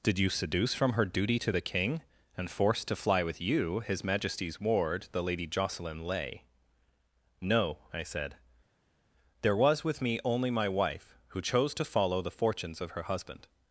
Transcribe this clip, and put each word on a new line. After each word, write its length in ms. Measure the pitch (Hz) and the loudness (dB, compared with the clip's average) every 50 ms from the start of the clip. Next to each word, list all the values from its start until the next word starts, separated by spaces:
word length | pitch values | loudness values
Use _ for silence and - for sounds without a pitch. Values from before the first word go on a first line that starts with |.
| - | 2
"Did 140 | 110 95 | 2 2
you 120 | 92 95 90 | 4 2 2
seduce 440 | - - 98 78 85 90 107 123 - | 2 -2 -2 0 2 2 2 2 2
from 200 | - 139 127 113 | 2 2 2 4
her 120 | 117 107 | 2 0
duty 320 | 92 - 92 98 113 117 117 | 2 2 0 0 2 0 0
to 120 | - 117 | 0 0
the 100 | 92 87 | 0 0
King, 420 | - - - 92 90 110 151 160 - _ _ _ _ _ _ | -2 0 -2 0 0 0 -2 -4 -8 _ _ _ _ _ _
and 140 | - 92 85 | -8 -8 -6
force 340 | - - 101 104 117 - - | 0 2 2 2 2 0 -2
to 100 | - 104 | -4 -6
fly 260 | - - 107 95 92 | -2 2 2 2 2
with 180 | 87 82 78 - | 2 0 -4 -4
you, 400 | 85 95 143 160 101 82 87 110 | -2 0 0 0 0 0 -2 -4
his 220 | 110 - 98 87 | -2 -2 -4 -2
Majesty's 560 | - 95 98 101 - 95 - - 92 82 80 - | 0 -2 -2 0 0 -4 -4 -4 -6 -6 -6 -4
ward, 500 | 101 110 113 101 87 78 85 95 - - | -2 0 2 2 2 0 -2 -4 -6 -4
the 100 | - 92 | -4 -2
Lady 240 | 87 90 87 87 87 | -2 0 -2 -2 -4
Jocelyn 600 | 78 - 98 98 92 - - 87 82 78 80 82 | -4 0 0 0 0 -2 -6 -8 -8 -8 -6 -4
Leigh?" 380 | 87 92 90 76 64 - - _ _ _ _ _ _ _ _ _ _ _ _ _ _ _ _ _ _ _ _ | -4 -4 -4 -4 -6 -8 -12 _ _ _ _ _ _ _ _ _ _ _ _ _ _ _ _ _ _ _ _
"No," 380 | 92 92 110 117 98 80 76 - - - | 0 2 2 2 2 0 -2 -8 -12 -10
I 100 | - 82 | -8 -8
said. 340 | 80 - - 85 73 69 - - _ _ _ _ _ _ _ _ _ _ _ _ _ _ _ _ _ _ _ _ | -8 -4 -4 -6 -6 -6 -8 -14 _ _ _ _ _ _ _ _ _ _ _ _ _ _ _ _ _ _ _ _
"There 140 | - 107 101 | 2 2 4
was 280 | 104 127 143 151 147 - | 6 6 4 4 4 0
with 180 | 160 151 - | -4 -2 0
me 180 | 131 120 113 110 - | 0 0 0 0 0
only 240 | 123 117 123 127 127 | 0 0 2 0 0
my 180 | 120 113 104 | 0 0 0
wife, 480 | 98 95 98 98 80 71 - - - - - _ | 2 2 2 2 2 0 -6 -12 -18 -20 -20 _
who 140 | _ - 90 | _ -8 -6
chose 320 | 85 - - 123 139 147 - | -4 2 2 2 2 2 -2
to 100 | - 156 | -4 -6
follow 360 | - - 110 98 90 90 92 | 0 2 2 4 4 2 0
the 80 | 87 85 | 0 -2
fortunes 520 | - - - - 90 - - 85 82 - | -2 0 0 0 2 0 -6 -8 -6 -8
of 100 | 90 82 | -8 -6
her 120 | - - - | -6 -8 -4
husband." 440 | - 95 90 - - - - - _ _ _ _ _ | -4 -4 -4 -4 -10 -14 -14 -16 _ _ _ _ _